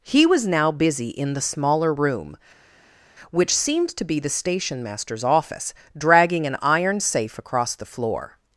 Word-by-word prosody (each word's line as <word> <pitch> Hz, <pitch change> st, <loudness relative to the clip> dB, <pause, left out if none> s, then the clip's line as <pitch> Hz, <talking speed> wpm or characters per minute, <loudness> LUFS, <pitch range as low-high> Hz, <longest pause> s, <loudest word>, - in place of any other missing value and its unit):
He 290 Hz, +5 st, +5 dB
was 330 Hz, -, +3 dB
now 155 Hz, -3 st, +2 dB
busy 150 Hz, -6 st, -1 dB
in 140 Hz, +3 st, -5 dB
the 140 Hz, -, -1 dB
smaller 155 Hz, +1 st, +1 dB
room, 130 Hz, -, -3 dB, 1.0 s
which 175 Hz, +1 st, +3 dB
seemed 335 Hz, +4 st, +1 dB
to -, -, -5 dB
be 155 Hz, -2 st, -2 dB
the 145 Hz, -, -4 dB
station 180 Hz, -2 st, -2 dB
master's 110 Hz, +1 st, -8 dB
office, 155 Hz, +4 st, 0 dB, 0.2 s
dragging 170 Hz, +1 st, +5 dB
an 135 Hz, -, -4 dB
iron 185 Hz, +6 st, +2 dB
safe 115 Hz, -, -1 dB
across 120 Hz, -2 st, -3 dB
the -, -, -14 dB
floor. -, -, -7 dB
155 Hz, 160 wpm, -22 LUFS, 135-175 Hz, 1.0 s, He